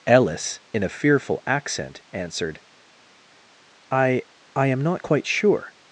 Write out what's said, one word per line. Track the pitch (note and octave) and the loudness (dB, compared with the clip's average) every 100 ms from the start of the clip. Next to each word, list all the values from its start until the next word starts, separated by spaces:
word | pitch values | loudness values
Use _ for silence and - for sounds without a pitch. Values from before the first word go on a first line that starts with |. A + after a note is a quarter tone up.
| - | 6
Ellis, | B2+ G2+ D#2 - - _ | 6 6 -2 -8 -12 _
in | A2+ | -4
a | F#2 | -4
fearful | - D3 C#3+ - - | 0 2 2 0 -6
accent, | - C#3 - - C2+ - _ | -2 -4 -4 -8 -10 -14 _
answered, | G2+ F2 - E2 D#2 _ _ _ _ _ _ _ _ _ _ _ _ _ | -10 -8 -6 -8 -8 _ _ _ _ _ _ _ _ _ _ _ _ _
'I... | C3 C3 B2+ - _ _ C#3 | 0 2 0 -4 _ _ 0
I | C3+ | 0
am | C3 | 2
not | D3+ F3+ | -2 -4
quite | - D3 - | 0 0 0
sure.' | - G#3 - - _ _ | 0 2 2 -2 _ _